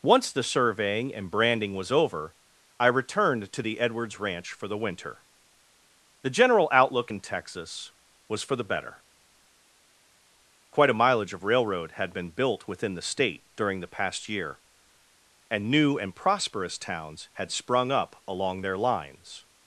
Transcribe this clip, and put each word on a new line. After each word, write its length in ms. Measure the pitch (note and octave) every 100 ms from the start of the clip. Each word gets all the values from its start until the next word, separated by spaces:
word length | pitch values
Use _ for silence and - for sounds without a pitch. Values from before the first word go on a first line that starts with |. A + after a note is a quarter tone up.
Once 280 | C#3+ B3+ -
the 100 | C#3
surveying 720 | A#2 C#3+ A#2+ G#2 G2+ G#2+ C3
and 160 | - F#2
branding 460 | G#2 A#2 A#2 G#2
was 160 | F#2+ F#2
over, 420 | C3+ D#3 E2 D#2 _ _ _ _ _
I 80 | B2
returned 640 | B2+ B2+ G3+ G3 A#2+ G2
to 100 | -
the 200 | A2+ A2
Edwards 380 | A#2+ A2+ A2+ -
ranch 340 | G#2 F2 -
for 140 | - G2+
the 120 | G#2
winter. 480 | A2 E2+ - - _ _ _ _ _ _ _ _ _ _
The 60 | C3+
general 400 | B2+ B3+ A3+ D#3+
outlook 400 | C3 C3 B2+ A#2
in 100 | G2+
Texas 760 | - F#2 - F2+ E2 - - _ _ _ _
was 140 | G#2+
for 120 | -
the 140 | B2+ G#2
better; 340 | F2 - - _ _ _ _ _ _ _ _ _ _ _ _ _ _ _ _ _
quite 180 | - C#3+
a 100 | A2
mileage 340 | A#2+ A#2+ G2
of 120 | F#2
railroad 480 | G2 B2 A2 F#2 D#2+
had 200 | - F#2+
been 180 | F#2 F2
built 360 | D#2+ C3 G2 -
within 280 | F#2 G#2+
the 120 | F2 -
State 380 | - B2 D#2 _
during 240 | - G#2 F#2+
the 80 | F2
past 400 | - F#2+ - -
year, 320 | G#2 D#2 C#2 _ _ _ _ _ _ _ _ _
and 220 | G#2+ G#2
new 260 | D3 D3 C#3+
and 160 | G2
prosperous 640 | - F#3+ G3+ - G#2 F2 -
towns 520 | - E2+ D#2 D#2 -
had 180 | - F#2
sprung 400 | - - B2 B2+
up 280 | C3+ F2 - -
along 360 | F#2 F#2+ F#2
their 180 | F#2+ F#2+
lines. 680 | A#2+ G2+ C#2+ C2+ - - _ _